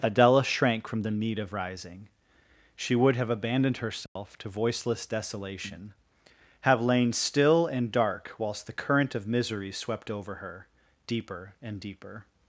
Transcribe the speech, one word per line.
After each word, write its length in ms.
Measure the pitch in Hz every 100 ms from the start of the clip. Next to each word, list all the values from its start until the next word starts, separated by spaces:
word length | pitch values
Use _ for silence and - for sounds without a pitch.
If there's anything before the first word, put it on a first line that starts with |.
Adela 400 | 113 104 120 135
shrank 440 | 131 - 131 113 -
from 160 | 113
the 80 | 107
need 260 | 107 110 107
of 160 | 98
rising; 540 | 104 92 92 87 90 104 _ _ _ _ _ _
she 200 | - -
would 200 | 123 131
have 140 | 123 117
abandoned 480 | 113 113 131 135 123
herself 580 | 113 - - 98 101 -
to 100 | 110
voiceless 560 | 98 117 113 120 113
desolation, 880 | - 110 - 107 98 98 101 85 104 - _ _ _ _ _ _
have 200 | 131 123
lain 320 | 120 123 120
still 540 | 113 - 143 143 165 165
and 240 | 131 117
dark 400 | 120 110 95 - -
whilst 260 | 110 104
the 80 | -
current 400 | - - 139 135
of 140 | 120 101
misery 440 | 120 117 107 98
swept 380 | 95 - 110 -
over 260 | 104 98
her, 320 | 98 95 90 - _ _ _
deeper 480 | - 117 107 90 98 _
and 220 | 113 101
deeper. 440 | 101 95 98 107 - _